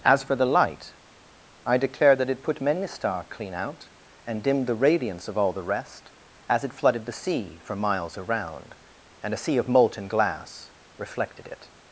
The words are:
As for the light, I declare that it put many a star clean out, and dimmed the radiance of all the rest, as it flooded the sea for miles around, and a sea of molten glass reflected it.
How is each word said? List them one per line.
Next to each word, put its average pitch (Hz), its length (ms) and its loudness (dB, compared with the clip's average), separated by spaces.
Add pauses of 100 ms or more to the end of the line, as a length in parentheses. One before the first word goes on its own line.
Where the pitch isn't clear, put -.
As 135 200 6
for 139 120 0
the 127 100 4
light, 127 500 0 (680)
I 123 120 4
declare 135 380 6
that 127 140 0
it 127 120 -2
put - 180 -2
many 151 240 0
a 190 40 -6
star 92 420 -4
clean 98 240 -8
out, 104 360 -8 (360)
and 110 160 -6
dimmed 135 240 2
the 120 100 0
radiance 123 520 2
of 101 100 -4
all 98 160 2
the 90 100 -6
rest, 101 480 -6 (380)
as 120 140 2
it 127 100 -6
flooded 117 340 2
the 113 60 -8
sea 104 540 -4
for 104 120 -6
miles 98 420 -2
around, 92 580 -4 (480)
and 107 100 -2
a 107 40 -4
sea 147 200 0
of 117 100 2
molten 117 400 2
glass 101 640 -2 (260)
reflected - 500 -8
it. - 220 -14 (220)